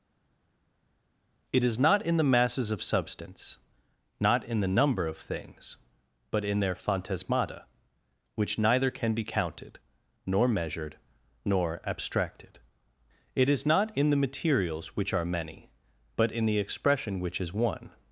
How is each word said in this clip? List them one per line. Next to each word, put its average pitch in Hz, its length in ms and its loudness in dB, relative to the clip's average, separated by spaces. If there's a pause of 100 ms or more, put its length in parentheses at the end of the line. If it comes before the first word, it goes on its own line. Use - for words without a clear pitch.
(1500)
It 123 140 4
is 117 160 2
not 180 240 4
in 170 140 2
the 147 120 4
masses 123 420 2
of 101 120 -2
substance, - 720 -4 (640)
not 110 240 4
in 113 160 -2
the 95 140 2
number 110 320 2
of 78 100 -4
things, - 640 -8 (520)
but 104 140 0
in 101 160 0
their 95 140 2
phantasmata, 95 880 -4 (720)
which 107 220 -2
neither 123 320 2
can 113 240 -2
be 110 100 -2
counted, - 560 -4 (460)
nor 98 200 2
measured, 82 520 -2 (480)
nor 90 400 0
abstracted. - 760 -6 (760)
It 131 140 4
is 139 180 0
not 196 300 2
in 147 140 2
the 143 60 2
materials 123 720 0
which - 260 -2
are 87 100 0
many, 82 460 -6 (480)
but 110 140 4
in 113 120 -2
the 107 140 2
expression 101 640 -2
which 87 180 -4
is 87 140 -2
one. 107 380 -2 (200)